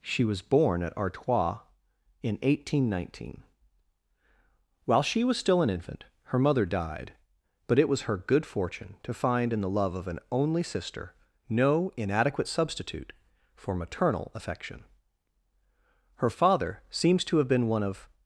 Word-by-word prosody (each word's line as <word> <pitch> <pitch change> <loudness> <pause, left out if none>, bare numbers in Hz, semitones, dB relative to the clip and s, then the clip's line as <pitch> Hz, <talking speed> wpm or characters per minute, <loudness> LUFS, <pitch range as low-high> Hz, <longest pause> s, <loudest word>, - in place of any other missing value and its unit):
She 125 - 0
was 105 -4 -2
born 90 -3 +3
at 85 -2 -6
Artois, - - -1 0.6
in 105 -3 -3
eighteen 140 -1 +1
nineteen. 90 -4 -7 1.4
While - - +5
she 230 +10 +1
was 250 -1 +2
still 185 -6 +4
an - - +3
infant, 90 -3 -7 0.2
her 125 - -1
mother 130 -5 +4
died; 80 -3 -5 0.5
but - - +3
it 150 +2 +7
was 140 -1 0
her 110 -3 -2
good 130 - +2
fortune - - -6
to - - -6
find 120 -2 0
in 110 - -1
the 95 - -2
love 100 -2 0
of 95 0 -8
an 85 -2 -6
only 150 +7 +1
sister - - -8 0.3
no 145 +11 +3
inadequate 115 +6 0
substitute 165 -1 -4 0.4
for 100 - -6
maternal 85 -1 -1
affection. - - -10 1.3
Her - - 0
father - - +2
seems 175 +1 +3
to 165 - +2
have 150 -3 +3
been 125 -3 +3
one 110 -1 +1
of 95 -1 -7
125 Hz, 150 wpm, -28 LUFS, 100-150 Hz, 1.4 s, it